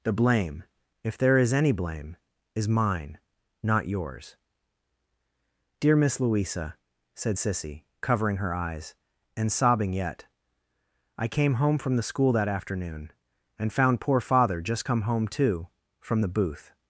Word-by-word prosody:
The 110 - 0
blame, 110 -9 +2 0.4
if 110 -1 -5
there 130 0 +5
is 125 -1 +4
any 145 +1 +4
blame, 80 - -6 0.4
is 110 -1 -1
mine, 95 -10 0 0.4
not 110 -2 +1
yours.' 90 -9 -7 1.4
'Dear 150 +1 +5
Miss 145 -4 +3
Louisa,' 95 -9 -1 0.4
said 110 - -3
Sissy, 85 - -4 0.2
covering 110 -5 +1
her 95 -3 -3
eyes, 85 -3 -6 0.4
and 110 -1 -1
sobbing 110 -6 +3
yet; 95 -3 -5 0.9
'I 115 - -2
came 145 +4 +2
home 150 +4 +2
from 130 -2 -1
the 120 - +1
school 135 +3 +2
that 105 -3 +1
afternoon, 90 -6 -6 0.5
and 110 0 -3
found 130 -3 +3
poor 135 -3 +2
father 120 -9 +3
just 115 +6 -3
come 120 -3 0
home 115 0 0
too, 105 -7 0 0.3
from 110 -1 -1
the 110 - +1
booth. 90 -5 -3
110 Hz, 145 wpm, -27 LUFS, 90-120 Hz, 1.4 s, there